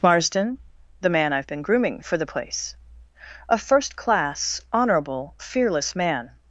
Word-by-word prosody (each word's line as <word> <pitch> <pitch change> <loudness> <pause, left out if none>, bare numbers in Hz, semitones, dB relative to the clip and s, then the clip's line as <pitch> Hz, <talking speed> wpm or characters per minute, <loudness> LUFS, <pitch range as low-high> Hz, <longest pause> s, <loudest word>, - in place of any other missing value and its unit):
"Marsden, 185 +7 +4 0.4
the 185 -1 +3
man 155 -3 +3
I've 135 0 0
been 145 +1 -8
grooming 245 - +1
for 175 - -1
the 160 - -2
place. 65 - -5 0.7
A 230 - +5
first 275 +5 +2
class, 195 - +1
honorable, 145 - +1
fearless 225 - 0
man." 165 -9 -1
175 Hz, 140 wpm, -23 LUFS, 145-230 Hz, 0.7 s, A